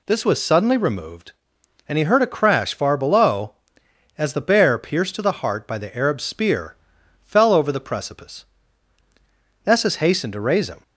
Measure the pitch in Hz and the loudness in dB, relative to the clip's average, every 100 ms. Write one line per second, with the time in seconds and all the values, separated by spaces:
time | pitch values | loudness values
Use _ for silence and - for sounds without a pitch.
0 | - 226 220 156 - 160 226 254 160 98 | -2 -2 0 0 2 2 2 0 0 -2
1 | 80 85 - _ _ _ _ _ - 151 | -8 -16 -20 _ _ _ _ _ -6 -2
2 | 156 254 262 - 214 147 98 - 143 143 | 2 2 0 0 2 2 -2 -2 -2 0
3 | 135 208 190 101 104 _ _ _ _ _ | 2 2 2 0 -8 _ _ _ _ _
4 | _ - 151 - - 208 160 117 - 151 | _ -6 -4 -4 2 4 4 2 -2 -4
5 | 185 - 196 - 120 104 - 110 101 123 | -4 -2 -4 -2 -4 -4 -6 -8 -8 -2
6 | 143 143 - - 214 117 80 _ _ _ | -2 -2 -8 -4 -2 -2 -4 _ _ _
7 | _ _ _ - 226 180 147 135 - 104 | _ _ _ 4 6 4 2 -4 -6 -8
8 | - - - - _ _ _ _ _ _ | -8 -16 -20 -20 _ _ _ _ _ _
9 | _ _ _ _ _ _ - 226 220 - | _ _ _ _ _ _ 0 2 0 0
10 | 160 185 123 104 110 185 120 80 _ | 0 0 -4 -4 -2 0 -2 -10 _